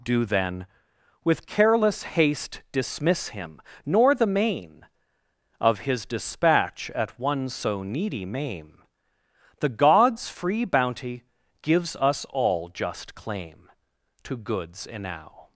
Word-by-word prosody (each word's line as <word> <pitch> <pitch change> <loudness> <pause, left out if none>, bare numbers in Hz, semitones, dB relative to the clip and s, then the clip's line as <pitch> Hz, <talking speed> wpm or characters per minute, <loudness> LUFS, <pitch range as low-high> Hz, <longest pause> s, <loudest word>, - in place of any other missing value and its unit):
Do 120 -1 +1
then 95 -3 -1 0.6
With 165 -1 +1
careless 215 0 +4
haste 150 -4 0
dismiss 145 +6 0
him, 85 -8 -11 0.2
nor 235 - +6
the 230 -5 +3
main 195 - -2 0.7
Of 115 -3 +3
his 125 -6 -2
dispatch - - +1
at - - -4
one 135 0 -1
so 105 -5 -3
needy 120 - -4
maim, 95 - -7 0.8
The 150 - +1
Gods' 165 - +5
free 205 +7 -2
bounty 125 - -1 0.4
gives 165 +2 +1
us 140 +1 +1
all 90 -10 -1
just 85 - -7
claim 95 -8 -10 0.5
To 135 - -6
goods 95 -4 -6
enow." 95 -8 -11
130 Hz, 115 wpm, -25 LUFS, -, 0.8 s, nor